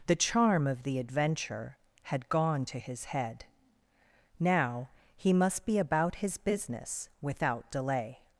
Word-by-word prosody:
The 175 - +6
charm 200 -4 +5
of 130 -2 -2
the 135 -1 -2
adventure 135 -2 -2 0.3
had 135 -3 -5
gone 160 -4 +2
to 130 - -7
his 125 0 -9
head. 125 -5 -5 0.9
Now 135 -8 +2 0.3
he 190 - +3
must 185 0 +3
be 220 -2 +2
about 165 -1 +2
his 200 -4 -3
business 200 - -3
without 135 -4 -2
delay. 130 -4 -3
145 Hz, 135 wpm, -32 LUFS, 130-175 Hz, 0.9 s, The